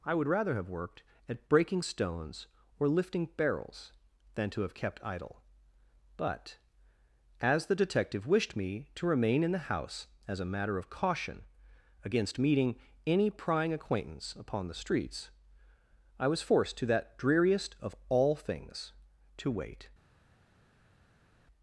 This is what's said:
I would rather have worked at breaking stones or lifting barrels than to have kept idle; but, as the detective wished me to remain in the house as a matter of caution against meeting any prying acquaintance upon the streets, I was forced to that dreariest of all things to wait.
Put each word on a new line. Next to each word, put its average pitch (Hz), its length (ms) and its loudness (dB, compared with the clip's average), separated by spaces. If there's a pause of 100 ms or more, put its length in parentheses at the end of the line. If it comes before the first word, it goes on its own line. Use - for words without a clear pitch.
I 156 100 -2
would 156 140 2
rather 180 280 2
have 92 140 -4
worked 87 340 -8 (260)
at - 200 -8
breaking 165 340 6
stones 85 640 -4 (320)
or 143 80 4
lifting 175 380 2
barrels - 680 -4 (440)
than 104 160 0
to 107 100 -4
have 92 120 -4
kept - 300 -6
idle; 90 400 -8 (720)
but, - 420 -6 (840)
as 143 240 2
the 196 100 2
detective 110 500 0
wished 196 300 2
me 101 400 -4
to 175 100 -6
remain 131 380 4
in 170 80 0
the 185 160 -4
house - 400 -4 (180)
as 98 140 -4
a 92 140 -4
matter 101 240 -2
of 90 120 -8
caution - 540 -2 (600)
against 107 320 0
meeting 131 400 4 (300)
any 196 240 4
prying 160 420 -2
acquaintance - 600 -4
upon 98 320 -6
the 85 100 -8
streets, - 540 -4 (880)
I 127 80 0
was 165 160 0
forced - 340 4
to - 80 -2
that 113 320 0
dreariest 175 640 2
of 110 140 -8 (120)
all 135 280 4
things - 580 -10 (460)
to 143 120 -2
wait. 85 380 -6 (1700)